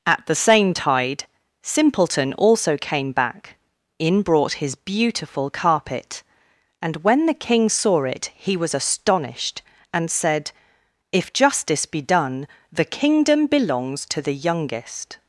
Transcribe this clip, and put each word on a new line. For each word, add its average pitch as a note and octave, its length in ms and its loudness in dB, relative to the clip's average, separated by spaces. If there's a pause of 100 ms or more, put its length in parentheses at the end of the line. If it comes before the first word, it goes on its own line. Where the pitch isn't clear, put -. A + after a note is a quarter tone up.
At - 200 0
the D#3+ 100 0
same G#3 380 4
tide C3 540 -2 (360)
Simpleton F3 720 2
also G3 440 2
came C#3 340 -4
back, - 460 -4 (400)
in F3+ 240 2
brought D#3+ 320 2
his C#3 220 -6
beautiful F#3+ 760 -4
carpet, - 760 -2 (580)
and D#3+ 160 -4
when A#3+ 280 4
the D#4+ 80 2
King A3+ 340 2
saw F3+ 360 2
it - 300 -6
he G3 220 -4
was E3 180 -4
astonished, - 880 -2 (300)
and E3 180 -2
said, D3+ 420 -2 (600)
"If - 220 -2
justice - 520 2
be D#3+ 140 -6
done, C#3 480 -2 (240)
the D#3 140 0
kingdom D4+ 600 2
belongs C#3+ 600 -2
to - 160 -6
the C#3 120 -4
youngest." C#3+ 840 -6 (120)